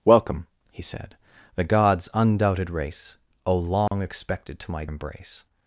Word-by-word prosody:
"Welcome," 100 -7 +6 0.2
he - - -13
said, - - -4 0.4
"the 90 - 0
gods' 100 -1 +4
undoubted 105 -5 +3
race! 75 -3 -5 0.3
O 90 - +3
long 100 +3 +1
expected 95 - -5
to - - -9
my 75 -1 -6
embrace! 75 0 -10
95 Hz, 140 wpm, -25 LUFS, 85-105 Hz, 0.4 s, Welcome